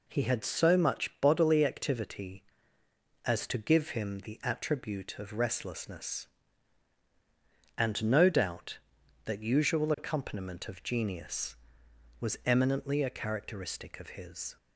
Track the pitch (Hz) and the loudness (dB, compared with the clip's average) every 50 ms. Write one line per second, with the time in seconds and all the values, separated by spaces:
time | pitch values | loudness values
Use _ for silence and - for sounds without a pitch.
0 | _ _ - 147 123 104 131 110 - - - - - 165 180 185 170 139 117 - | _ _ -2 0 2 2 0 0 -2 -6 0 4 6 6 6 6 6 4 2 0
1 | - - _ _ - 143 160 160 165 156 160 151 151 131 - - - - 135 117 | -6 -8 _ _ 4 4 6 6 6 6 6 4 4 2 0 -2 -2 -2 -2 -2
2 | 104 - - - 98 92 95 98 _ _ _ _ _ _ _ _ _ _ _ _ | -2 -6 -6 -8 -8 -8 -10 -14 _ _ _ _ _ _ _ _ _ _ _ _
3 | _ _ _ _ - - 120 107 - - - 113 107 - 156 160 147 - - 113 | _ _ _ _ -2 0 0 0 -2 -4 -6 -6 2 4 4 4 4 0 -4 -4
4 | 107 101 101 98 92 - 107 - - 127 117 - - - 156 123 - 107 101 98 | -4 -4 -4 -6 -8 -10 -12 -6 -4 -6 -4 -4 -2 -2 -2 -2 -2 -6 -6 -6
5 | 90 - - - 107 101 107 107 120 113 - - - 92 87 - - - 92 - | -6 -8 -10 -10 -10 -8 -2 0 0 0 0 -4 -6 -8 -8 -10 -10 -12 -12 -12
6 | - - - - - _ _ _ _ _ _ _ _ _ _ _ _ _ _ _ | -10 -10 -10 -10 -10 _ _ _ _ _ _ _ _ _ _ _ _ _ _ _
7 | _ _ _ _ _ _ _ _ _ _ _ _ _ _ _ - 117 110 101 - | _ _ _ _ _ _ _ _ _ _ _ _ _ _ _ -2 -2 0 0 0
8 | 113 110 123 147 180 185 165 135 101 90 85 - _ - - - _ _ _ _ | 2 4 6 6 6 6 6 4 2 2 -2 -8 _ -14 -14 -14 _ _ _ _
9 | _ _ _ _ _ - 104 104 107 110 123 147 147 - 170 156 151 156 151 - | _ _ _ _ _ -6 -6 -4 0 2 2 4 4 4 2 2 2 0 0 -2
10 | - - - 143 - - - 101 92 92 87 90 - - 95 - - - 120 120 | -2 -2 -2 -2 -2 -4 -6 -4 -4 -6 -6 -8 -8 -10 -10 -8 -6 -2 0 0
11 | 113 101 92 85 78 - - - - - - - - - - - - - - - | 0 0 -2 -4 -8 -8 -8 -8 -8 -8 -10 -16 -20 -20 -20 -20 -20 -20 -20 -20
12 | - - - - 120 110 - - - 127 123 127 131 131 139 139 - 139 143 147 | -20 -20 -10 -4 -4 -4 -4 -2 0 2 4 4 4 4 2 -2 -2 -2 0 0
13 | 139 127 - - - 107 107 104 - - 113 98 92 - - - - 87 - - | 0 -2 -4 -6 -4 -4 -4 -4 -4 -8 -8 -6 -6 -8 -8 -8 -10 -12 -12 -14
14 | 87 - - - 90 87 82 - - - - _ _ _ _ | -14 -12 -12 -12 -12 -12 -12 -10 -10 -10 -12 _ _ _ _